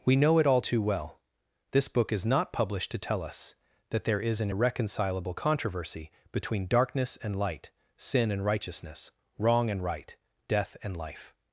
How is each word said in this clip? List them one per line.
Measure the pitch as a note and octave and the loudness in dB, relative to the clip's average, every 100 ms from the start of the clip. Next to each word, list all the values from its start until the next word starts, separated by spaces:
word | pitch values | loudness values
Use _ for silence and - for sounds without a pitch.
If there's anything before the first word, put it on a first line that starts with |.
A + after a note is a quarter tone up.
We | - | 4
know | C3+ D3 E3 | 4 6 6
it | C#3+ | 6
all | B2+ | 4
too | - A#2 | 2 0
well. | G#2 F#2+ D2+ - _ _ _ _ _ | 2 -2 -4 -14 _ _ _ _ _
This | C#3 - | 0 2
book | B2+ A2+ | 0 2
is | G2+ | 0
not | G#2 C3+ - | 2 2 0
published | - G2+ G2 - | -2 -2 -2 -4
to | A2 | -6
tell | - G#2 | -2 -4
us | D#2 - - - _ _ _ | -4 -6 -8 -10 _ _ _
that | A2+ | -2
there | - G2+ | 0 0
is | A#2 G#2+ | 0 0
an | G#2 | 0
irreconcilable | G2 A#2+ - A2+ - G2 F#2 F2+ | 2 0 0 -2 0 0 -2 -4
controversy | F2 D#3 D#3 G#2+ F2+ E2+ - D#2 _ _ | -2 0 0 -2 -4 -6 -8 -10 _ _
between | G2 - G#2+ F#2 | -6 -2 -4 2
darkness | A#2+ B2+ C3+ B2+ - | 2 2 -2 -4 -4
and | G#2+ G2 | -4 -2
light, | G2+ D#2 - _ _ - | -2 -4 -12 _ _ -6
sin | - B2+ A2+ | 0 2 2
and | G2 | 0
righteousness, | G2+ G#2 - - D#2+ - - _ _ - | 0 0 -2 -6 -6 -10 -10 _ _ 0
wrong | A2 A#2 A#2 | 2 4 2
and | G2 | 0
right, | F2+ D#2+ - - _ _ - | -2 -4 -10 -20 _ _ -2
death | G#2 G2+ - | -2 -2 -8
and | G#2 F2 | -8 -6
life. | D#2 - - _ _ | -8 -12 -20 _ _